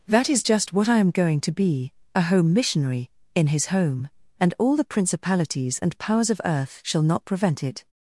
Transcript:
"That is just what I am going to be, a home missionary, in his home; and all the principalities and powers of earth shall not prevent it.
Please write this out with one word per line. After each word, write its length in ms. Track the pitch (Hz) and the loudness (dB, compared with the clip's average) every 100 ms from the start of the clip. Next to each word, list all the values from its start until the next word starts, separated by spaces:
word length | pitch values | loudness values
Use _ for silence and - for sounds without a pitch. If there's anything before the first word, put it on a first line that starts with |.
| - | 2
"That 220 | 220 262 | 2 2
is 140 | 269 | 0
just 320 | - 214 - | 2 0 0
what 160 | 190 214 | 0 2
I 100 | 233 | 4
am 120 | 190 | 4
going 300 | 185 170 151 | 2 0 0
to 100 | - | -2
be, 420 | 156 196 139 131 _ - | -2 0 0 -6 _ -6
a 80 | 190 | -2
home 300 | 170 190 165 | 2 2 4
missionary, 580 | 190 254 160 135 127 123 _ _ | 2 0 -2 -2 -4 -8 _ _
in 140 | 180 151 | 0 0
his 200 | 151 - | 0 0
home; 420 | 190 165 127 135 - - _ | 0 0 -2 -8 -14 -20 _
and 140 | 180 - | 0 2
all 180 | 240 294 | 0 0
the 80 | |
principalities 960 | 285 - 180 175 175 185 160 139 127 - | 0 -2 -2 -2 -2 -2 -2 -4 -4 -2
and 200 | 185 - | -4 -4
powers 320 | - 220 220 | -2 0 0
of 120 | 220 | -2
earth 360 | - 147 135 - | -2 -2 -4 -8
shall 200 | - 165 | -4 0
not 220 | 156 170 - | 2 0 -4
prevent 380 | 185 190 143 | -2 0 0
it. 220 | 135 - _ _ | -6 -8 _ _